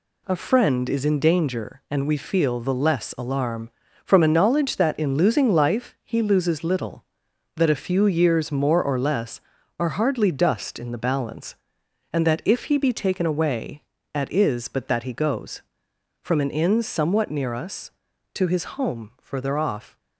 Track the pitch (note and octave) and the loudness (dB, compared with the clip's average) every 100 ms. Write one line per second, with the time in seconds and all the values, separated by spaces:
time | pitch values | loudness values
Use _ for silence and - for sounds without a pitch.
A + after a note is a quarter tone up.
0 | _ _ - F#3 - C4 F#3 B2 B2 C3+ | _ _ -4 -4 2 4 4 2 0 0
1 | C#3+ D3+ D3+ F3+ D3 A#2 G#2+ - _ C#3+ | 0 2 4 4 0 -2 -8 -12 _ -2
2 | C#3+ D3+ - F#3+ C#3 A#2+ A#2+ B2+ D3+ C3+ | 0 -2 0 0 0 0 -2 0 0 0
3 | - - B2 C3+ B2 A2+ A2+ _ _ _ | -6 -8 -4 -2 -2 -4 -8 _ _ _
4 | - F#3 D#3 D#3+ G3+ C#4+ C#4 - E3 - | 2 4 6 4 4 2 -2 0 0 0
5 | D3 C3+ G3 B3 C4 E3 D3 A3 - _ | -2 2 2 2 2 4 2 0 -6 _
6 | _ A#3 G#3+ F#3+ E3+ D#3 D#3+ F3+ A2+ - | _ -2 2 2 2 -2 -2 -2 -4 -10
7 | _ _ _ _ _ - D#3+ D3 - F#3 | _ _ _ _ _ 0 0 0 0 0
8 | G#3 E3+ F3 E3 D3+ C#3 C#3+ E3 - C3 | 2 4 2 2 0 0 2 2 0 0
9 | C3+ C3 A#2 - _ _ _ - E3+ C#3+ | 0 -2 -6 -14 _ _ _ -6 -4 0
10 | A#3+ B3+ G#3 C#3 E3+ A#2 - - A#2+ A#2 | -2 2 0 2 0 0 -6 -10 -8 -4
11 | B2+ C3+ A#2 - - - _ _ _ _ | -2 -2 -4 -8 -14 -20 _ _ _ _
12 | _ E3 D#3+ D#3 - A#3+ - C#4+ C4+ A3+ | _ 0 2 2 2 0 2 0 2 0
13 | F#3+ F#3+ E3+ D3+ D#3+ A#2 B2 D3 _ _ | -2 0 -2 0 0 0 -6 -12 _ _
14 | _ C#3+ C#3 F#3 F#3 B2 - C3+ - A#2+ | _ -6 -2 2 2 2 -4 -6 -2 -2
15 | B2+ A#2 D3+ A2+ - - _ _ _ _ | -2 -2 -2 -2 -6 -16 _ _ _ _
16 | _ _ - D#3 C#3+ D3+ E3+ A3+ A3+ - | _ _ -2 0 0 0 2 2 0 -2
17 | D#3+ G#3 G#3+ D3+ B2+ A#2+ F3 - - _ | 0 0 -2 -2 -4 -4 -8 -12 -16 _
18 | _ _ _ - F3+ F3 - - A3 A#2 | _ _ _ -4 0 0 -4 -4 -4 -4
19 | G#2+ _ _ C3+ C3 D3 D3+ G#2+ - _ | -10 _ _ -4 -2 -2 -2 -4 -10 _
20 | _ | _